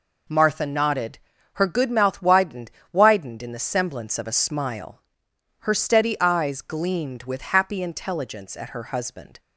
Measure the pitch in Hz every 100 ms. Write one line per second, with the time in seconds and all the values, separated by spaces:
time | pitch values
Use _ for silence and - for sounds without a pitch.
0 | _ _ _ 156 156 - 143 143 147 139
1 | 113 - _ _ _ - 190 233 254 233
2 | 202 - 180 185 180 127 117 _ _ 175
3 | 214 208 143 113 120 120 - 190 185 135
4 | 107 - 107 - - 147 135 110 85 -
5 | _ _ _ _ _ _ - 208 - 220
6 | 226 220 180 175 147 139 - 156 175 180
7 | 143 123 123 131 - 190 190 196 175 160
8 | - 175 127 104 98 - 117 123 117 127
9 | 117 - 64 - _